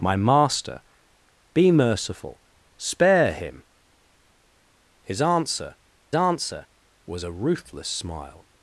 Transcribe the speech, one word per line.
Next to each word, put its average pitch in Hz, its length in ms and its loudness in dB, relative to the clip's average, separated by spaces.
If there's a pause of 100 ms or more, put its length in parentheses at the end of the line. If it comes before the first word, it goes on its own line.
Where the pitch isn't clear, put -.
My 95 120 2
master, 123 640 2 (720)
be 180 180 4
merciful, 117 680 0 (360)
spare 170 580 2
him!" 69 320 -12 (1400)
His 98 180 -6
answer 156 540 -2 (400)
answer 170 520 -2 (400)
was 87 180 -8
a 87 80 -8
ruthless 92 560 -6
smile. 80 600 -12 (160)